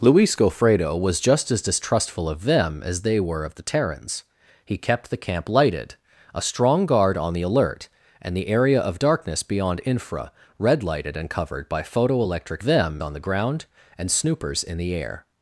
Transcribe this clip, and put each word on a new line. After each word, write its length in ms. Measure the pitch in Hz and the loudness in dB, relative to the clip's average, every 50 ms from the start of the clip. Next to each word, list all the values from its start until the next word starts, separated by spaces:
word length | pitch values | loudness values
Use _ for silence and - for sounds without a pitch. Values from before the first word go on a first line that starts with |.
| 110 | 8
Luis 320 | 123 143 190 220 - - | 8 8 8 6 6 4
Gofredo 640 | - 110 92 - - 120 117 107 90 82 73 78 90 | 4 2 2 4 4 6 6 6 4 2 0 0 0
was 200 | 92 95 85 - | 0 0 0 2
just 320 | - 123 139 156 - - | 4 2 2 2 2 -2
as 100 | 127 107 | -2 -2
distrustful 640 | - 104 - - - - 120 110 - - - - 85 | 0 -2 -4 -2 -2 0 0 0 0 -2 -4 -4 -4
of 160 | 80 78 78 101 | -4 -4 -4 0
them 380 | 127 160 151 87 80 76 76 - | 2 2 2 2 0 -4 -8 -6
as 200 | - 90 90 98 | -6 -6 -2 -2
they 160 | 110 110 107 | 0 0 2
were 260 | 92 85 82 78 78 | 0 0 -2 -4 -6
of 80 | 78 - | -8 -10
the 80 | - | -10
Terrans; 640 | - - - 151 135 90 73 62 58 - - - _ _ _ _ _ _ _ _ _ | -8 -2 -2 -2 -2 -2 -4 -8 -8 -10 -10 -10 _ _ _ _ _ _ _ _ _
he 100 | - 104 | -6 -6
kept 360 | 95 - - 120 - - - | -4 0 0 0 0 -2 -8
the 120 | - - - | -10 -8 -4
camp 240 | - 92 85 82 | -4 -4 -4 -4
lighted, 460 | - 107 131 147 123 87 71 55 - - _ _ _ _ _ _ - - | 0 2 4 4 4 0 -2 -10 -12 -18 _ _ _ _ _ _ -12 -10
a 80 | - | -6
strong 460 | - - - - 120 127 147 185 196 | -6 -6 0 2 2 4 4 2 2
guard 320 | 160 135 110 98 95 92 82 | 2 4 4 4 4 2 0
on 140 | 76 85 85 | -2 -2 -2
the 100 | 87 87 | -2 -2
alert, 440 | 90 107 139 120 71 - - - _ _ _ _ _ _ _ | 0 2 2 2 0 -2 -8 -16 _ _ _ _ _ _ _
and 160 | - - 87 | -10 -6 -4
the 120 | 92 90 | -4 -2
area 340 | - 107 117 127 135 139 123 | 0 0 2 4 4 4 2
of 160 | - 98 87 | 2 -2 -2
darkness 460 | 87 135 147 160 156 - - 78 - - | 0 2 0 0 0 -2 -6 -6 -6 -4
beyond 360 | - 101 98 95 92 87 87 - | -4 -2 0 0 0 -2 -2 -2
infra 460 | 131 127 117 - - - 71 - - _ _ - _ _ | -2 -2 -2 -4 -6 -8 -8 -8 -10 _ _ -20 _ _
red 240 | _ 101 117 151 147 | _ 2 2 2 2
lighted 340 | 104 85 78 73 - 73 76 | 0 -4 -4 -4 -6 -8 -8
and 140 | 78 80 78 | -8 -8 -6
covered 400 | - - 82 - 67 71 - _ | -4 -6 -4 -4 -6 -10 -8 _
by 140 | 80 78 78 | -6 -6 -6
photoelectric 800 | - - 117 120 127 135 123 113 92 87 82 _ - 82 - 95 | -2 0 0 2 2 2 0 0 0 -2 -4 _ -8 -10 -4 0
them 380 | 127 160 143 90 80 76 76 | 2 2 2 2 0 -2 -6
on 140 | 78 73 73 | -6 -6 -8
the 120 | 73 - | -8 -4
ground 380 | 95 95 98 107 127 147 160 - _ _ _ - _ - - | -2 -2 0 0 -2 -2 -4 -8 _ _ _ -20 _ -10 -8
and 140 | 87 90 | -4 -2
snoopers 500 | - - - 156 160 - - 71 69 - | -2 0 0 -2 -2 -2 -4 -6 -4 -6
in 140 | - - 85 | -6 -6 -6
the 180 | 82 87 90 87 | -4 -4 -2 -2
air. 300 | 85 71 53 50 50 _ _ _ _ | -4 -4 -6 -8 -12 _ _ _ _